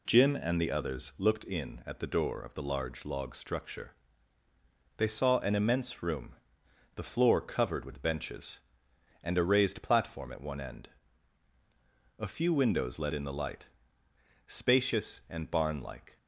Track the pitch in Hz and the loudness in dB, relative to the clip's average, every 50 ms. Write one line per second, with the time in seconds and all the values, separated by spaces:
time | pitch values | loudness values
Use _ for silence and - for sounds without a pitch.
0 | _ - - 120 131 143 143 - 69 80 87 85 85 65 65 76 67 69 65 65 | _ 6 6 6 6 6 2 -2 -2 0 2 2 2 0 0 -2 -2 -2 -4 -4
1 | - - - - 95 104 110 - - - 95 82 71 62 57 60 - - 73 - | -6 -6 -6 0 2 2 2 0 -6 -4 -4 -4 -4 -6 -10 -12 -10 -10 -6 -6
2 | - 71 - 82 78 67 53 52 52 - - - 71 69 69 67 65 64 62 - | -6 -2 0 0 0 0 -2 -6 -8 -10 -8 -6 -4 -2 -2 -2 -2 -6 -8 -10
3 | - 73 71 67 67 62 - - - - 87 78 - - - - 55 - _ _ | -8 -6 -4 -4 -6 -6 -8 -12 -6 -4 -4 -4 -4 -8 -12 -12 -12 -14 _ _
4 | _ _ _ _ _ _ _ _ _ _ _ _ _ _ _ _ _ _ _ - | _ _ _ _ _ _ _ _ _ _ _ _ _ _ _ _ _ _ _ 0
5 | 110 107 - - 135 127 127 - - 101 104 104 104 113 123 135 - - - - | 0 2 2 2 4 4 4 4 4 2 2 2 4 2 2 0 0 -6 -8 -4
6 | - 85 78 69 58 - - - _ _ _ _ _ _ _ _ _ _ _ - | -2 -2 -2 -2 -4 -12 -18 -20 _ _ _ _ _ _ _ _ _ _ _ -12
7 | 85 - - 120 127 123 101 82 - - - - 117 95 82 69 - 65 - - | -10 -6 2 4 6 6 6 4 2 -2 0 0 0 0 0 -6 -6 -8 -12 -2
8 | - 82 80 78 - - 62 52 - - - - _ _ _ _ _ _ _ _ | -2 0 0 0 -4 -8 -10 -10 -10 -12 -14 -14 _ _ _ _ _ _ _ _
9 | _ _ _ _ - 87 90 87 87 87 101 104 101 92 - - - - 123 117 | _ _ _ _ -4 0 2 2 4 6 6 6 6 4 2 -4 0 2 2 2
10 | 107 - - 71 67 62 64 50 67 73 71 71 67 64 55 55 - - _ _ | 2 -2 -8 -10 -10 -10 -10 -8 -8 -6 -6 -6 -6 -8 -10 -12 -16 -20 _ _
11 | _ _ _ _ _ _ _ _ _ _ _ _ _ _ _ _ _ _ _ _ | _ _ _ _ _ _ _ _ _ _ _ _ _ _ _ _ _ _ _ _
12 | _ _ _ - 107 98 - - 165 175 170 143 127 117 90 71 65 62 60 - | _ _ _ -8 -8 -8 -2 0 2 2 4 4 4 4 4 2 0 -2 -2 -2
13 | 76 73 71 73 71 69 69 71 71 69 - - - - _ _ _ _ _ _ | -2 -2 0 -2 -4 -4 -4 -4 -4 -4 -6 -10 -18 -20 _ _ _ _ _ _
14 | _ _ _ _ _ _ _ _ _ - - - - 127 123 - - - - 110 | _ _ _ _ _ _ _ _ _ -6 -6 -2 2 4 4 4 4 2 0 0
15 | - - - - - - 82 82 80 78 - 82 78 78 76 71 57 52 53 58 | 0 -2 -8 -10 -12 -8 -6 -6 -4 0 2 2 2 2 -2 -4 -8 -10 -12 -14
16 | - - - _ _ | -16 -20 -20 _ _